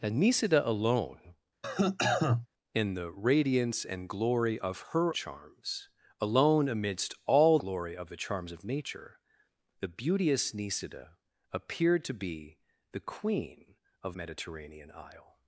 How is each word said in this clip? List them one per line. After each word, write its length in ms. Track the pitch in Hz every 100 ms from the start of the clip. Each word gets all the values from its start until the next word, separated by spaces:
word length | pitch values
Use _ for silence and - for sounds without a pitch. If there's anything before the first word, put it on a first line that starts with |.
And 160 | 107 113
Nisida 480 | 214 254 214 151 123
alone, 680 | 107 113 120 71 65 - - _ _ - - 190 190 - - 151 120 120 _ _
in 200 | 117 104
the 180 | 92 87
radiance 720 | 92 113 151 139 127 120 117
and 240 | - 92 92
glory 500 | 98 113 120 117 110
of 220 | 92 92 -
her 200 | 165 170
charms 760 | - - 73 73 _ - - - _ _ _
alone 500 | 104 123 147 156 139
amidst 440 | 113 104 92 - - -
all 340 | 135 160 156
glory 380 | 95 92 85 87
of 120 | 87
the 80 | 87
charms 360 | - 98 87
of 120 | 85
nature 560 | 101 139 - - - _ _ _ _ _ _ _
the 80 | 92
beauteous 640 | 82 131 190 175 131 -
Nisida 640 | 104 104 - 82 69 64 _ _ _ _
appeared 540 | - - - 165 175
to 100 | -
be 440 | 110 95 80 76 _ _ _ _
the 80 | 104
queen 760 | - - 214 196 82 - - _ _ _
of 100 | 95 90
Mediterranean 760 | 82 80 - 80 76 78 73
isle. 480 | 80 78 76 - _